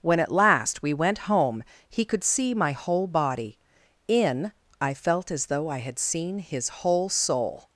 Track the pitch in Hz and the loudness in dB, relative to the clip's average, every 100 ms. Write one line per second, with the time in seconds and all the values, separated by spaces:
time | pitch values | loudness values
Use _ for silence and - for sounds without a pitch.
0 | 165 170 - 175 208 147 107 - 147 147 | 2 2 2 4 6 4 0 -4 -4 0
1 | 170 208 - 208 135 113 - - _ - | 0 0 0 2 2 -2 -10 -20 _ -4
2 | 226 214 - - 254 226 156 135 - 175 | -2 -2 0 0 0 0 0 -2 0 0
3 | 190 165 143 127 110 - _ _ _ _ | 2 0 0 -2 -8 -12 _ _ _ _
4 | - 233 190 127 202 _ _ _ 139 139 | 0 2 4 0 -4 _ _ _ -4 -2
5 | 170 170 180 147 - 143 156 135 127 120 | 0 0 -2 -6 -2 -2 -2 -6 -8 -4
6 | - 165 170 196 175 135 117 - 180 175 | -4 -2 -4 -6 -6 -6 -6 -2 2 2
7 | 190 - - 127 110 - - | 2 -2 0 0 0 -6 -18